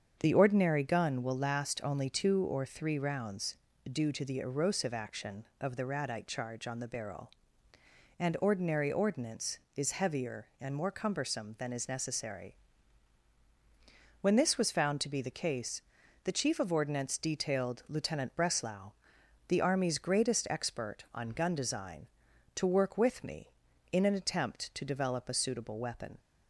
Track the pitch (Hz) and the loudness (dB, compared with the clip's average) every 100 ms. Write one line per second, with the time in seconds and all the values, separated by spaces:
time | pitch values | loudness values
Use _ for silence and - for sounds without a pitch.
0 | _ _ 160 117 202 202 180 151 139 175 | _ _ 4 8 8 8 4 2 2 2
1 | 165 127 123 131 139 143 139 - - 143 | 2 0 -2 0 0 0 -2 -4 -2 -2
2 | 135 - 196 196 185 135 131 - 156 147 | 0 0 2 2 2 -2 -4 -4 -2 -2
3 | 143 139 110 98 - - _ _ - 127 | -2 -4 -6 -6 -8 -8 _ _ -8 0
4 | 151 139 139 127 127 135 180 202 123 117 | 0 0 -4 -4 -2 0 0 0 -2 -4
5 | 107 - 107 101 - _ 135 123 127 143 | -6 -8 -8 -10 -14 _ -6 -4 -4 -4
6 | 143 113 - - 113 113 123 117 120 120 | -4 -6 -6 -6 -6 -8 -8 -6 -6 -6
7 | 104 87 - - _ _ _ - - - | -6 -8 -14 -20 _ _ _ -20 -20 -20
8 | - - 175 165 196 196 175 151 143 - | -20 -2 -2 2 2 4 2 2 2 2
9 | 208 165 117 113 - - _ - 143 - | 0 0 -8 -6 -8 -8 _ -4 -4 0
10 | 190 147 120 110 - _ 135 143 185 - | 0 0 -4 -8 -14 _ -6 -2 -4 -2
11 | 220 165 131 123 104 113 123 120 - 131 | -2 -2 -2 -4 -6 -8 -6 -4 -4 -4
12 | - - 113 95 92 - _ _ _ _ | -4 -4 -6 -10 -12 -18 _ _ _ _
13 | _ _ _ _ _ _ _ _ - - | _ _ _ _ _ _ _ _ -20 -20
14 | - _ 196 214 320 - 220 - 147 143 | -20 _ 4 6 6 2 2 2 2 0
15 | 143 143 127 - 170 131 - - _ _ | -2 -2 -4 -2 -2 -2 -4 -10 _ _
16 | - _ - - 285 320 214 160 147 143 | -20 _ -4 0 0 2 2 2 2 0
17 | 135 - 160 151 - 135 123 120 - 151 | -2 -2 -2 -2 0 0 0 -4 -4 -4
18 | - 151 127 - 175 - 117 101 98 _ | -2 -2 -2 0 2 2 -4 -10 -14 _
19 | - - _ - - 175 180 190 180 151 | -20 -20 _ -20 0 4 4 4 2 0
20 | - 196 240 226 - 156 - - 107 - | 2 6 6 4 0 -4 -4 -4 -8 -8
21 | - 117 117 113 175 160 123 117 95 78 | -12 -8 -6 0 0 0 -2 -4 -8 -12
22 | - _ _ _ _ - 185 185 190 - | -16 _ _ _ _ 0 4 4 4 4
23 | 240 - - 76 - _ _ _ _ 180 | 2 2 -10 -10 -14 _ _ _ _ 4
24 | 196 202 - 180 123 - - - 143 139 | 4 2 0 0 -2 -4 -10 -8 -6 -2
25 | 131 127 - 123 - 120 110 107 120 117 | 0 -2 -2 -2 -2 -4 -6 -6 -6 -6
26 | 107 - _ _ | -12 -14 _ _